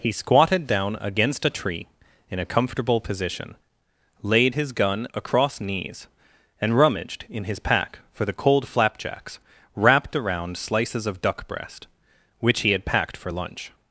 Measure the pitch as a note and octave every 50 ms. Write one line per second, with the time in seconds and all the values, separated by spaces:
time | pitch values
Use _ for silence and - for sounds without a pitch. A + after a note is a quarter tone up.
0 | - A#2+ G2+ - - - B2+ C3+ D#3 - F#3 F#3 D#3 B2 G#2 G2 G2 G2+ G#2+ -
1 | - G#2 F#2 G#2+ G#2+ C3+ D3 - - G2+ - - - G2 E2+ E2+ - _ _ _
2 | _ _ _ _ _ _ G2 F#2 F2 - - A#2 B2+ B2 - - A#2 B2 A#2+ A2+
3 | - - G2+ F#2 F#2+ E2+ - - - - - _ _ _ _ _ _ _ _ _
4 | _ _ _ _ - G2+ A2 A#2 B2 B2+ B2 D3+ D3+ C#3 A#2+ - G#2 G2 G2 G#2+
5 | A#2 - - A2 - - - B2 C3+ D3 - - G#2 G2 G2 F#2 D#2+ - - -
6 | - _ _ _ _ _ _ _ _ _ _ _ A2 A2 A#2 B2 D3+ D#3 A2+ E2
7 | F2 - - - - - G3 A2 F#2+ G2+ G#2 - _ - B2+ G2 - - - -
8 | _ _ _ - G#2+ G2 F#2+ - - C#3 C#3 C#3 C3 - - B2 A2 G#2+ _ -
9 | - - - - - - - - _ _ _ _ _ _ _ G#2 G2+ A#2 C3 C#3+
10 | - - - D3+ A#2 G2 F2+ E2+ E2+ F2 F2+ - - - A2 A2 A#2+ - - A#2
11 | G#2+ G#2+ F#2+ F#2 - G2+ - - - - - - - - - - - _ _ _
12 | _ _ _ _ _ _ _ _ - A#2 B2 - - A2 G2 F#2+ - - - A2
13 | E2 - - - - F#2 E2+ F2+ F2 - - - - - _ _ _ _